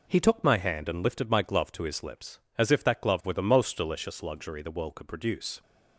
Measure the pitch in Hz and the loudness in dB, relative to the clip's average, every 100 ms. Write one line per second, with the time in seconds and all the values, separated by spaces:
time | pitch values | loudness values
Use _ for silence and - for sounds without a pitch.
0 | _ 180 220 226 156 107 90 78 80 85 | _ 4 4 4 2 4 2 -2 -4 -2
1 | 107 - 113 110 92 95 78 - 80 - | -2 -2 0 2 2 0 0 -6 -6 -6
2 | 73 60 - - _ - 113 143 - 117 | -10 -12 -18 -20 _ -2 2 4 2 0
3 | 107 92 95 90 98 131 - - 80 76 | 0 0 0 -2 4 4 4 -4 -4 -4
4 | - - 85 76 - 76 78 85 80 - | -8 -8 -10 -8 -8 -8 -8 -6 -6 -8
5 | - 80 113 101 - - _ _ _ | -12 -6 -4 -4 -8 -12 _ _ _